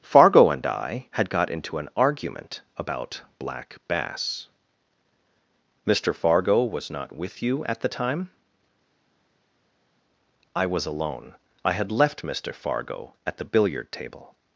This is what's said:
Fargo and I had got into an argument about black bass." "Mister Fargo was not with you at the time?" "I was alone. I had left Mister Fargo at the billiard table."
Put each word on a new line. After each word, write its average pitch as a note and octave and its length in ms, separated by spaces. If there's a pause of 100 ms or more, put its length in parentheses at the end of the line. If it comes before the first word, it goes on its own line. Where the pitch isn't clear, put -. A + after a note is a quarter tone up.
Fargo D3+ 480
and C#2 160
I A#1+ 460
had - 180
got F2 220
into D#2+ 260
an D2+ 200
argument - 640 (160)
about - 460 (140)
black C2 420 (100)
bass." - 580 (1400)
"Mister G2 280
Fargo F#2 500
was F2 260
not C#2+ 220
with F2 320
you B2+ 220
at - 160
the B2 80
time?" D3+ 420 (2250)
"I F#2 100
was F2+ 180
alone. D2+ 520 (280)
I F#2 100
had G2+ 180
left C#3 320
Mister D#2 280
Fargo A#1 600 (100)
at - 140
the - 60
billiard D#2+ 480
table." - 420 (220)